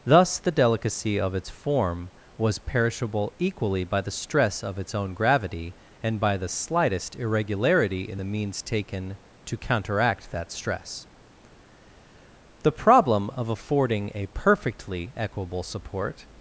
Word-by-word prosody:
Thus 175 +7 +7
the 180 - 0
delicacy 115 -5 +2
of 95 -1 -1
its 95 -1 -5
form 90 -12 -1 0.3
was 110 -3 +1
perishable 115 -2 -1
equally 110 - -1
by 100 +3 0
the - - -7
stress - - +1
of 100 -1 -6
its 95 +3 -7
own 100 -2 -3
gravity, 90 -6 +1 0.3
and 110 -2 -1
by 105 -2 +3
the 90 -1 -5
slightest 160 - 0
irregularity 110 - +2
in 95 0 -8
the 95 - -6
means 100 -1 -4
taken 100 -3 -5 0.3
to - - -4
counteract - - 0
that - - -7
stress. - - -6 1.5
The - - +4
problem 105 0 +6
of 125 -4 -5
affording 115 -2 0
a 100 -1 -5
perfectly 120 - 0
equable 95 -5 -5
support 90 - -7
105 Hz, 135 wpm, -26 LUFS, 95-115 Hz, 1.5 s, Thus